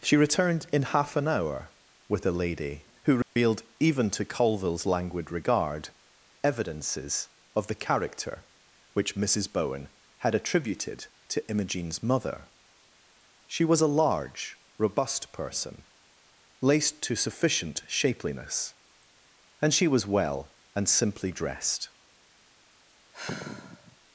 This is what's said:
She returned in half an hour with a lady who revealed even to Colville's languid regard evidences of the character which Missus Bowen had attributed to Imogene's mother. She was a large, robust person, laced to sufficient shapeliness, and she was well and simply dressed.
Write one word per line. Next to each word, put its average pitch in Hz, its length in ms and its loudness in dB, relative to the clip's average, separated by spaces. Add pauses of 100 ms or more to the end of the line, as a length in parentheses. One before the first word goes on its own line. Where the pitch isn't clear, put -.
She - 160 4
returned 165 560 4
in 147 80 4
half 143 340 0
an 147 120 0
hour 82 420 -2 (400)
with 101 160 0
a 95 60 4
lady 78 560 -2 (180)
who 135 120 6
revealed 117 440 2 (180)
even 139 320 4
to 101 140 -2
Colville's 95 600 0
languid 87 460 -2
regard 82 580 0 (540)
evidences 82 880 -2 (260)
of 104 120 0
the 107 80 -2
character - 720 -4 (460)
which - 220 0
Missus 101 320 0
Bowen 71 420 -4 (300)
had 117 140 2
attributed 120 720 -2 (220)
to - 220 -6
Imogene's 92 520 -2
mother. 113 480 -2 (960)
She - 180 -2
was 160 160 4
a 151 160 4
large, 90 640 0 (220)
robust 110 540 0
person, - 500 -6 (760)
laced 147 420 2
to 120 120 -2
sufficient - 720 -2
shapeliness, - 840 -2 (880)
and 156 100 4
she 180 160 4
was 123 200 4
well 76 480 0 (200)
and 101 140 2
simply 98 420 0
dressed. - 600 -4 (2250)